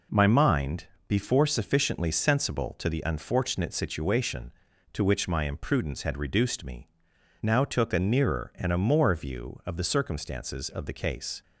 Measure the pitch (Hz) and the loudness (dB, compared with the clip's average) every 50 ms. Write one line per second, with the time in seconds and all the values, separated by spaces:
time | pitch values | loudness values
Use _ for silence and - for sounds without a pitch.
0 | _ _ - 104 101 101 113 139 156 131 85 71 69 67 80 82 - - - _ | _ _ 4 4 6 6 6 6 6 6 4 2 0 -2 -4 -6 -8 -14 -20 _
1 | _ _ 104 101 - - 131 135 151 147 - - 92 - - 143 - - - - | _ _ 0 0 2 4 4 4 4 4 2 -2 0 0 0 0 0 0 -2 -2
2 | 87 82 - - - - 143 139 - - 76 71 - - - - - - 80 - | -2 0 0 0 2 2 2 2 0 -4 -4 -4 -4 -6 -6 -4 -4 -2 -2 -2
3 | - 82 80 82 - - 120 127 135 - - - 87 - - - 90 80 - - | -2 -2 -4 -4 -4 0 0 0 0 0 -2 -4 -4 -4 -4 -6 -6 -6 -6 -4
4 | 78 87 107 131 120 - - 62 58 65 - - _ _ _ _ _ _ - - | -2 0 0 0 0 -2 -6 -8 -10 -12 -16 -20 _ _ _ _ _ _ -4 0
5 | 101 95 101 - - - 85 78 76 73 69 - - - 143 131 92 76 67 - | 2 2 2 2 2 0 0 0 0 0 -4 -6 -2 0 0 0 0 -2 -6 -4
6 | - 80 69 69 73 69 - 104 123 127 - - - 67 62 58 - _ _ _ | -4 -4 -2 -2 -4 0 0 0 0 0 -2 -8 -8 -10 -12 -12 -16 _ _ _
7 | _ _ _ _ _ _ _ _ - 107 110 123 143 139 - 127 117 - - 85 | _ _ _ _ _ _ _ _ -2 2 2 2 2 2 2 0 2 2 2 0
8 | 92 101 117 135 143 98 69 60 55 - _ - - 87 87 90 95 113 143 160 | 2 2 2 2 2 2 0 -2 -4 -8 _ -4 0 0 2 2 4 2 4 4
9 | 147 110 87 80 - 69 64 60 60 58 - - _ - 85 82 87 - - 143 | 4 4 2 0 -2 -8 -6 -6 -8 -10 -12 -10 _ -8 -4 -4 -2 0 0 -2
10 | - - 82 73 - - 71 62 - - - 67 67 - - - 71 - - - | 0 -2 -6 -6 -6 -8 -8 -8 -8 -8 -8 -8 -8 -8 -8 -8 -8 -8 -6 -4
11 | - 80 64 - - - - - _ _ _ _ | -4 -4 -4 -4 -8 -10 -10 -12 _ _ _ _